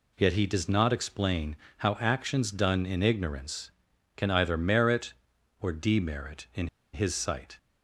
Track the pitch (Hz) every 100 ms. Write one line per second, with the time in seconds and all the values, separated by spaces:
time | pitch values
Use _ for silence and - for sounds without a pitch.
0 | _ - 95 92 98 98 82 101 117 120
1 | - - 98 87 76 76 - _ 107 104
2 | 113 131 - 139 110 98 98 95 92 90
3 | 107 110 85 71 71 - - _ _ _
4 | _ - 101 92 85 82 87 110 117 120
5 | - - _ _ _ _ 95 78 110 110
6 | 85 71 69 73 - - 85 _ _ -
7 | 98 - - 71 - - _ _